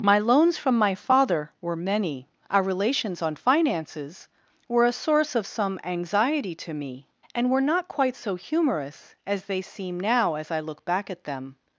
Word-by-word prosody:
My 200 0 +7
loans 285 +11 +5
from 255 -4 +2
my 205 -3 +3
father 190 - +2
were 170 -1 -3
many. 170 -7 -2 0.2
Our 200 -1 +4
relations 195 0 -1
on 160 -2 -1
finances 165 - 0 0.4
were 240 -1 +4
a 240 - +5
source 300 +2 +1
of 225 -4 +1
some 195 -3 -3
anxiety 190 - 0
to 165 0 -9
me, 140 -3 -8 0.3
and 245 +1 +1
were 265 - +4
not 340 +7 +1
quite 270 -8 0
so 200 -6 -4
humorous 190 - -2
as 200 -1 -2
they 195 -2 -3
seem 185 -1 -7
now 225 -3 +2
as 155 +2 -7
I 160 -1 -1
look 155 -1 -10
back 190 +3 -1
at 185 - -9
them. 135 -2 -8
195 Hz, 180 wpm, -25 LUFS, 165-250 Hz, 0.4 s, My